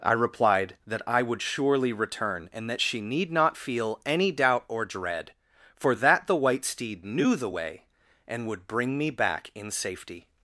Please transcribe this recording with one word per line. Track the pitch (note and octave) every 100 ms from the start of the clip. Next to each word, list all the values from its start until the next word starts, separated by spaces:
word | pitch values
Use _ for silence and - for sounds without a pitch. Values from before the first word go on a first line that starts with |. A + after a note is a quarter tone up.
I | G2
replied | A2+ A#2 - A2 G2 G2 - -
that | A2
I | - A#2+
would | A#2+ A2+
surely | - - C#3 C#3 B2+
return, | G#2+ G#2+ - G#2+ F2+ E2
and | A2+ A2+
that | A#2+
she | - A#2+
need | G#2 C#3 F#3+
not | E3 D#3
feel | - - A#2 A2+ G#2+
any | C#3 D#3+ G3
doubt | C#3+ C3 B2 -
or | A2+
dread, | G#2+ G2 F2+ E2 D#2 _ _ _ -
for | _ C#3
that | A2+ C3+ F3 -
the |
white | E3+ C3 C3
steed | - - A#2 F#2+
knew | F#2+ B2+ B3
the | G3+ A2+
way, | F2 D#2+ - _ _ _ _ -
and | A#2 A2+
would | G#2 -
bring | A2+ B2 C#3
me | D3+
back | B2+ G#2 E2 -
in | G#2+ G#2
safety. | - G2+ F#2 - F2 _ _